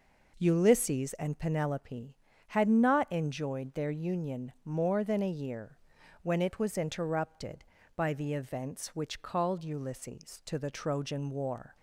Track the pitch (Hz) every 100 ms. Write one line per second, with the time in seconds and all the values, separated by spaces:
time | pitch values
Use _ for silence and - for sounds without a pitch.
0 | _ _ _ - 175 165 196 233 - 135
1 | 139 - 151 147 160 156 147 143 - 123
2 | 127 - _ _ _ 214 208 226 247 285
3 | - 170 151 135 143 135 131 156 147 151
4 | 170 180 151 127 127 - 151 156 170 202
5 | 208 208 196 156 135 117 107 - - -
6 | - - 175 170 185 - 214 185 156 -
7 | 165 160 160 - - - - _ - -
8 | 160 143 147 147 131 127 131 120 - 156
9 | 151 - - 180 175 185 160 147 131 127
10 | - 123 - - - 151 143 - 160 143
11 | 143 143 143 139 135 120 - -